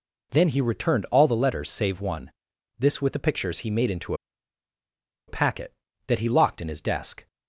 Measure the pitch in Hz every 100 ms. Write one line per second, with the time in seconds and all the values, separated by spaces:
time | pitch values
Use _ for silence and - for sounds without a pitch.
0 | _ _ _ 147 175 127 120 107 - 131
1 | 95 131 151 117 131 78 73 - 101 92
2 | 98 80 65 _ _ _ _ _ 139 -
3 | 139 131 127 - 92 82 113 107 120 87
4 | - 82 _ _ _ _ _ _ _ _
5 | _ _ _ - 143 - - _ _ _
6 | - 113 113 135 151 - 80 76 - 82
7 | - - _ _